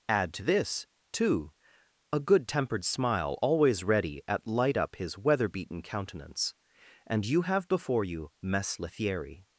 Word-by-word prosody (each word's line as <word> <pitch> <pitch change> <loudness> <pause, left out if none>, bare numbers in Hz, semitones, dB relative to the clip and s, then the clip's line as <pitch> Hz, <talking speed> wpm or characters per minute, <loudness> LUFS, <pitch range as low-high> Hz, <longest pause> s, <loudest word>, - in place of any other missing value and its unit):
Add - - +2
to - - -7
this, - - +2 0.3
too, 75 0 +1 0.6
a 150 - +1
good 145 - +4
tempered 120 -9 -1
smile 110 - +2
always 140 - +4
ready 90 -9 +1
at 105 +2 -2
light 125 +5 +2
up - - -1
his 95 0 -6
weather 125 0 +3
beaten 85 -3 -8
countenance, 95 -6 -4 0.5
and 110 -2 -1
you 160 +9 +3
have 190 0 0
before 130 - +1
you 85 -4 -8
Mess 95 -1 -1
Lethierry. 95 +1 -5
105 Hz, 150 wpm, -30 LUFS, 90-135 Hz, 0.6 s, good